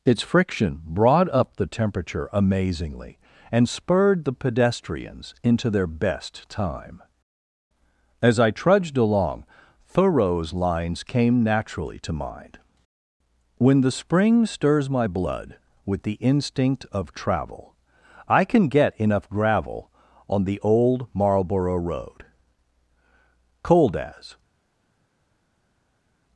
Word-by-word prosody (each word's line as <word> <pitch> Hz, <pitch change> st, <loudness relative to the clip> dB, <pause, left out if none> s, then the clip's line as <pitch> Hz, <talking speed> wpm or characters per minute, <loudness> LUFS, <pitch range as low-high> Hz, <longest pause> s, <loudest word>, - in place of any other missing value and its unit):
Its 125 Hz, -5 st, +3 dB
friction 175 Hz, -, 0 dB
brought 120 Hz, -, +4 dB
up 130 Hz, -5 st, 0 dB
the -, -, -2 dB
temperature 105 Hz, -6 st, -5 dB
amazingly 95 Hz, -10 st, -2 dB, 0.3 s
and 115 Hz, 0 st, +3 dB
spurred 190 Hz, -1 st, +2 dB
the 135 Hz, -, -2 dB
pedestrians 125 Hz, -2 st, -3 dB
into 120 Hz, +1 st, +2 dB
their 100 Hz, -4 st, 0 dB
best 80 Hz, -1 st, -6 dB
time. -, -, -8 dB, 1.2 s
As 120 Hz, +1 st, +4 dB
I 115 Hz, -2 st, +5 dB
trudged 170 Hz, -, +2 dB
along, 105 Hz, -7 st, 0 dB, 0.4 s
Thoreau's 90 Hz, -, +1 dB
lines 85 Hz, -2 st, -3 dB
came 120 Hz, -1 st, +2 dB
naturally 110 Hz, -1 st, -3 dB
to -, -, -8 dB
mind: 70 Hz, -4 st, -11 dB, 1.0 s
"When 135 Hz, +2 st, +5 dB
the 130 Hz, 0 st, +2 dB
spring 210 Hz, -, +3 dB
stirs 145 Hz, -6 st, +1 dB
my 125 Hz, -4 st, 0 dB
blood 95 Hz, -5 st, -5 dB, 0.3 s
With 100 Hz, -1 st, -5 dB
the 105 Hz, -, -4 dB
instinct 135 Hz, +1 st, 0 dB
of 95 Hz, -6 st, -6 dB
travel, -, -, -6 dB, 0.5 s
I 175 Hz, -, +5 dB
can 195 Hz, -2 st, +3 dB
get 145 Hz, +3 st, +3 dB
enough 105 Hz, -2 st, 0 dB
gravel 105 Hz, -3 st, -2 dB, 0.4 s
On 100 Hz, 0 st, 0 dB
the 100 Hz, +2 st, -4 dB
old 120 Hz, +4 st, +2 dB
Marlborough 95 Hz, -2 st, 0 dB
road." 85 Hz, -1 st, -9 dB, 1.4 s
Cold 165 Hz, -, +5 dB
as -, -, -11 dB
115 Hz, 110 wpm, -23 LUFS, 95-135 Hz, 1.4 s, I